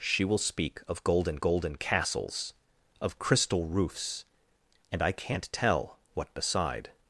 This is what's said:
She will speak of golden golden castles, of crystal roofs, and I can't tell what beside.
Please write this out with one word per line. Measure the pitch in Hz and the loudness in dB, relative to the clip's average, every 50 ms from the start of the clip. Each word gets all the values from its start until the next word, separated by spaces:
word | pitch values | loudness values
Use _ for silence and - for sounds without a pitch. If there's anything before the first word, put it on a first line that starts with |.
| - | 0
She | - - - 98 | 0 0 2 2
will | 95 107 104 | 2 2 0
speak | - - - - 82 - _ - - | 0 -2 -2 -2 -4 -4 _ -10 -8
of | - 87 - _ | -8 -8 -2 _
golden | - 85 90 87 85 78 73 | 2 4 4 2 0 -2 0
golden | - 87 87 90 82 78 76 | 2 2 2 2 0 -2 -4
castles, | - - - - 90 87 - - - 50 - - - - - - _ _ _ _ _ _ _ _ _ | -6 -2 0 0 0 0 0 -2 -4 -4 -4 -6 -8 -8 -10 -12 _ _ _ _ _ _ _ _ _
of | - - - | -4 -4 -4
crystal | _ - - 131 - - - 101 87 82 | _ 2 4 4 4 4 2 0 0 0
roofs, | 80 85 98 90 73 - - - - - - - _ _ _ _ _ _ _ _ _ _ _ _ _ | 0 2 2 2 2 -2 -6 -8 -8 -8 -10 -12 _ _ _ _ _ _ _ _ _ _ _ _ _
and | - 87 | -2 2
I | 78 90 | 2 2
can't | 98 - - - 139 - - - | 0 -2 -6 -4 -4 -6 -4 -8
tell | - - 123 113 87 69 - - - _ _ _ _ | -4 2 4 4 4 4 0 -4 -12 _ _ _ _
what | - 71 - _ | -6 -6 -6 _
beside. | - - - - 95 85 71 62 55 50 - - _ _ | -6 -4 0 0 0 0 0 -2 -6 -10 -14 -20 _ _